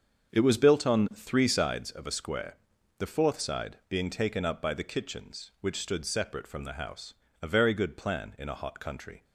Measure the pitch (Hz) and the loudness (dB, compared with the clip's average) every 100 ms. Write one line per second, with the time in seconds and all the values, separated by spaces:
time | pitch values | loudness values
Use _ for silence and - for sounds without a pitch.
0 | _ _ _ 113 131 113 143 151 131 113 | _ _ _ 4 4 8 8 6 4 4
1 | 104 - - 127 127 - 78 62 62 - | 2 -2 0 2 4 4 0 -2 -8 -10
2 | 71 - - 69 - - _ _ _ _ | -8 -8 -6 -6 -6 -14 _ _ _ _
3 | 95 - 156 - - 65 57 - _ 92 | -4 2 2 2 -4 -4 -6 -12 _ -2
4 | 90 - 110 101 87 78 78 76 - 139 | -2 0 -2 0 -2 -2 -4 -4 -4 -6
5 | - - 50 - - _ 98 - - 90 | -6 -14 -14 -16 -18 _ -6 -4 -4 -4
6 | 73 113 - 65 - 73 69 69 58 - | -2 -4 -4 -8 -10 -10 -10 -8 -10 -10
7 | - _ _ _ 80 107 117 104 87 - | -16 _ _ _ 0 4 4 2 -2 -2
8 | 104 82 52 - 71 65 67 - - 67 | -6 -4 -8 -10 -10 -8 -8 -8 -10 -10
9 | - - _ | -14 -18 _